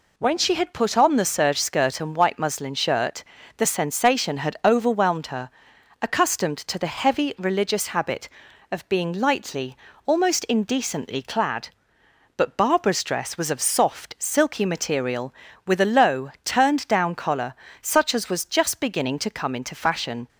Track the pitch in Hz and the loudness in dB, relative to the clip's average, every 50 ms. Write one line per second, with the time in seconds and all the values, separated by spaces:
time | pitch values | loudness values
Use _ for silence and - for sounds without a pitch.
0 | _ _ _ _ - 247 320 349 - - 359 294 349 - - - 233 202 - 226 | _ _ _ _ 0 0 0 0 0 0 0 0 0 -4 0 -2 0 2 4 4
1 | 262 320 302 240 190 - - - 151 143 143 - - - - 156 135 131 - - | 6 6 6 2 2 0 2 2 2 2 2 0 -2 -2 0 2 0 2 0 -4
2 | 160 156 156 160 175 160 - - 156 151 - - 143 135 139 - - 165 139 113 | -8 -6 2 2 2 2 2 -2 -4 -4 -4 -4 -6 -6 -4 -4 0 0 2 0
3 | 120 - _ - - - - - - - _ - 220 - - - 156 147 - - | 0 -2 _ -10 -18 -18 -20 -20 -20 -20 _ -2 -2 -2 0 -2 -2 -2 -2 2
4 | - 240 269 247 - 170 143 139 139 151 - - - 202 233 240 220 240 226 202 | 4 4 4 2 -2 -4 -4 -2 -2 -4 -4 2 4 4 4 4 2 0 2 2
5 | 196 185 170 160 151 - 139 127 127 127 _ _ _ - _ _ _ _ _ _ | 2 2 0 -2 -6 -8 -8 -10 -10 -10 _ _ _ -20 _ _ _ _ _ _
6 | - - - - 359 - - - 190 160 151 - - - - 180 - 156 - - | -6 -4 2 0 2 2 2 -2 -2 -2 -2 -6 -8 -8 -6 -4 -6 -6 -6 0
7 | - 269 262 294 294 277 - - 185 185 190 196 202 - 208 202 - - - 185 | 2 2 2 2 -2 -4 -4 -4 -4 -2 0 0 0 0 -2 -4 -4 -2 -2 -2
8 | - - - - - - - - - - - _ _ _ 190 175 - _ 190 180 | -2 -2 -6 -8 -10 -18 -20 -20 -20 -20 -20 _ _ _ -10 -10 -4 _ 0 0
9 | 175 170 170 190 240 285 277 - - - - 139 131 127 131 _ - - - - | 0 -2 -2 0 2 0 0 0 -4 -8 -8 -8 -8 -8 -10 _ -20 -20 -20 -8
10 | _ - 311 339 359 370 320 - - - 240 220 208 - 247 262 240 - - 151 | _ 0 2 2 2 2 0 -2 -2 0 0 0 2 0 -2 -2 -2 -4 -6 -6
11 | - - 117 135 131 - - 220 208 147 117 117 - - _ _ _ _ _ _ | -6 -6 -8 -8 -8 -4 -2 -2 -2 -2 -4 -6 -8 -12 _ _ _ _ _ _
12 | _ _ _ _ _ _ _ - - - _ - 196 247 320 349 - 208 165 - | _ _ _ _ _ _ _ -2 -2 -2 _ 2 4 4 4 4 4 2 0 0
13 | - - 135 123 123 - - - 165 151 147 123 - - - - 220 165 - - | -2 -2 -4 -4 -4 -8 -6 -6 -4 -4 -2 0 0 0 4 4 2 2 2 -6
14 | - _ - _ - - - 285 311 - - - 208 185 175 - - - 156 135 | -18 _ -12 _ -8 -2 2 2 2 2 0 -2 -2 -2 -2 -4 -2 -2 -2 -2
15 | 127 123 123 120 127 127 _ - - - - _ _ 190 190 180 196 208 226 269 | 0 -2 -4 -4 -6 -8 _ -18 -20 -20 -20 _ _ -2 2 2 2 4 6 6
16 | 247 175 135 131 131 139 - _ _ - - 240 262 277 294 285 - - 220 185 | 6 4 4 -2 -6 -10 -14 _ _ -2 2 4 4 4 4 0 0 0 2 2
17 | 175 170 170 - - 170 147 135 120 127 - _ - - - - - - - 302 | 2 0 -2 -4 -2 -2 -2 -2 -2 -6 -8 _ -20 -20 -20 -12 -8 2 2 2
18 | 302 - - 233 - - 185 170 - _ - 311 330 - - _ 294 247 - 170 | 2 4 -2 -4 -2 -2 -4 -4 -4 _ 0 0 0 0 -2 _ -4 -2 -2 -2
19 | 135 127 139 147 - 143 _ - - 135 127 120 127 - 160 - - 165 160 - | -2 -2 -2 -2 -4 -6 _ -4 -6 -4 -4 -6 -8 -10 -12 -2 0 0 0 0
20 | - 131 117 120 120 _ _ | -6 -6 -6 -8 -8 _ _